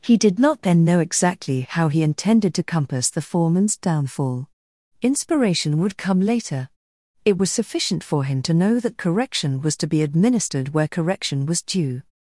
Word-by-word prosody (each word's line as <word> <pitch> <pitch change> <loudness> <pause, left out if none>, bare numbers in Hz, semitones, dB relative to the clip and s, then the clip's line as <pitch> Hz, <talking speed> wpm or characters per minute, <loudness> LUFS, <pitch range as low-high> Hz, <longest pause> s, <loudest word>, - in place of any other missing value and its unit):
He 235 -2 +5
did 210 -1 +3
not 295 +2 +3
then 175 -3 +5
know 175 +1 +4
exactly 160 -6 0
how 165 -1 +1
he 160 +1 +1
intended 185 +4 +2
to 180 - 0
compass 140 -6 -1
the 165 - -4
foreman's 175 +6 +1
downfall. 140 -6 -3 0.6
Inspiration 240 - +1
would 190 +4 -1
come 190 0 0
later. 195 - -2 0.5
It 205 -3 +3
was 190 -3 +1
sufficient 230 - -2
for 150 -3 -2
him 135 -1 -3
to 165 - 0
know 200 +8 +3
that 240 -1 -5
correction 170 - -1
was 150 -1 -1
to - - -2
be 155 0 +1
administered 155 - +1
where 155 0 +1
correction 165 -4 -3
was 170 +1 0
due. 140 -9 -3
170 Hz, 170 wpm, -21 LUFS, 150-200 Hz, 0.6 s, He